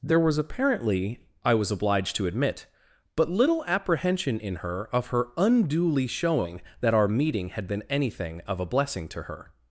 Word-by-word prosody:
There 165 0 +4
was 160 -2 +3
apparently, 120 - -1
I 120 - +5
was 110 -2 +2
obliged 100 -1 0
to 100 - 0
admit, 85 - -2 0.5
but 160 - +3
little 285 - +3
apprehension 180 - 0
in 100 -4 -6
her 90 +6 -6
of 125 0 +1
her 120 -1 -1
unduly 170 - +3
showing 125 - -1 0.2
that 115 -2 +2
our 105 -2 +5
meeting 110 -4 0
had 95 +1 -7
been 105 +1 -4
anything 105 - -2
of 95 +1 -5
a 90 - -2
blessing 135 - -1
to - - -8
her. - - -12
125 Hz, 175 wpm, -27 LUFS, 100-165 Hz, 0.5 s, I